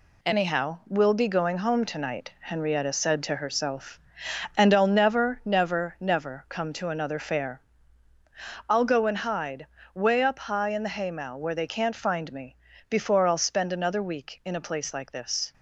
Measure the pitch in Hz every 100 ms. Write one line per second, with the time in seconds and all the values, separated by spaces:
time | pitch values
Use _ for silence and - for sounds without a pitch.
0 | _ _ - 208 180 147 143 170 - 196
1 | 208 214 240 185 175 180 220 240 226 156
2 | 135 110 - _ - 165 156 151 139 -
3 | 165 156 147 143 139 - 147 135 - -
4 | _ - - - - - 202 196 196 202
5 | 214 233 240 247 208 196 175 170 175 -
6 | 185 165 147 131 - - 160 147 175 156
7 | 147 151 - 156 135 127 _ _ _ _
8 | _ _ _ - - - - 220 240 240
9 | 220 202 233 202 151 135 156 _ - 185
10 | 208 240 262 262 - 202 208 214 214 208
11 | 185 165 135 131 160 165 165 - 226 226
12 | 214 175 151 135 127 _ _ - _ 220
13 | - 196 180 170 - 202 185 180 175 208
14 | 190 156 - - 190 147 - 160 143 139
15 | 135 131 120 - - _